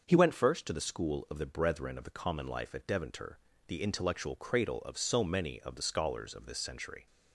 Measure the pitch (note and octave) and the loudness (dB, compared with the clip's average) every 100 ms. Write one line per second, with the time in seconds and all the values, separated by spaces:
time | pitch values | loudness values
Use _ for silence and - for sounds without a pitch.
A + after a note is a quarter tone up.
0 | - E3+ E3+ - B2 F3 - D#2+ - - | 8 8 8 8 4 4 -4 -4 -4 -2
1 | D#2+ C#2+ - D2+ C#2 - E2 D2 C2 B1+ | 0 0 -4 -6 -4 2 2 2 -6 -8
2 | C2 - F#2 D#2 C2 B1 A#1 - - G2 | -10 -4 -2 -2 -4 -6 -6 -8 -2 -2
3 | C2+ - G1+ - _ _ - D#2+ G2+ F#2+ | -2 -8 -12 -12 _ _ -8 -2 -2 0
4 | F2+ F2 D2 C2 - B2 G2+ A#1 - - | -2 -2 -6 -6 0 0 2 -2 -6 -6
5 | - B2 F2+ F#2+ D#2 A#1+ - C2 - - | 0 2 2 0 -2 -6 -10 -6 -4 0
6 | D#2 A#1 G#1+ G#1+ A1 A#1+ - - - - | 0 -2 -8 -12 -10 -8 -8 -8 -12 -12
7 | - _ _ | -18 _ _